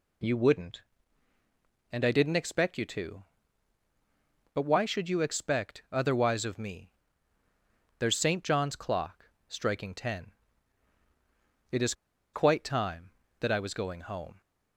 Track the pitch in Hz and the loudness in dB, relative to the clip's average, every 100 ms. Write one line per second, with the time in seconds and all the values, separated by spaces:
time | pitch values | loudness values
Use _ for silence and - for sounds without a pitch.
0 | _ _ 110 120 123 147 87 - _ _ | _ _ -2 4 4 4 -2 -16 _ _
1 | _ _ _ _ _ _ _ _ _ 120 | _ _ _ _ _ _ _ _ _ 0
2 | 120 123 147 165 - - 180 - 113 - | 4 4 4 0 -2 0 0 -2 -6 -6
3 | 87 98 98 _ _ _ _ _ _ _ | -8 -10 -18 _ _ _ _ _ _ _
4 | _ _ _ _ _ - 143 156 214 - | _ _ _ _ _ -4 2 2 2 -4
5 | 175 180 156 - - 135 101 - _ 131 | -2 -2 0 -2 -2 -2 -2 -14 _ -2
6 | 135 127 117 113 110 101 107 90 95 _ | 0 2 2 2 -4 -6 -10 -10 -18 _
7 | _ _ _ _ _ _ _ _ _ _ | _ _ _ _ _ _ _ _ _ _
8 | 117 - 156 180 - 147 143 - - 101 | 0 2 2 0 2 2 0 -4 -2 -2
9 | 82 - _ _ _ - 110 104 98 92 | -2 -12 _ _ _ -4 -2 -2 -6 -8
10 | 123 98 95 _ _ _ _ _ _ _ | -6 -6 -10 _ _ _ _ _ _ _
11 | _ _ _ _ _ _ _ 123 120 - | _ _ _ _ _ _ _ 0 0 -2
12 | _ _ _ - 147 160 - 135 101 85 | _ _ _ 4 4 4 0 -2 -2 -6
13 | 90 _ _ _ 117 107 98 - 95 87 | -16 _ _ _ 0 0 -2 -4 -4 -6
14 | - 95 - - _ _ _ | -8 -8 -8 -16 _ _ _